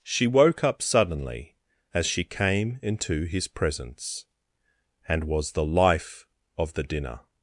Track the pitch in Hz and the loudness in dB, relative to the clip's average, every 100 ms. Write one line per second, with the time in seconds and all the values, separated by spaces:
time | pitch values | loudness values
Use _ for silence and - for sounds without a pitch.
0 | - - 120 127 156 165 143 - - 120 | -6 0 4 6 6 4 -2 -2 2 2
1 | 92 78 65 60 - _ _ _ _ 87 | 2 -2 -6 -8 -12 _ _ _ _ -2
2 | 82 - 87 - 98 98 110 127 107 110 | -2 -2 -6 -2 0 0 -2 -4 -4 -4
3 | - 78 80 90 - - 80 71 62 - | -2 -4 -2 -4 -6 -2 -2 -2 -12 -12
4 | - - - _ _ _ _ _ _ _ | -12 -12 -16 _ _ _ _ _ _ _
5 | - 80 78 78 76 - 78 85 92 82 | -2 -2 0 -2 -2 -2 0 4 4 4
6 | - - _ _ _ - 80 - 71 76 | -2 -18 _ _ _ -6 -4 -4 -6 -6
7 | 69 58 _ _ | -6 -10 _ _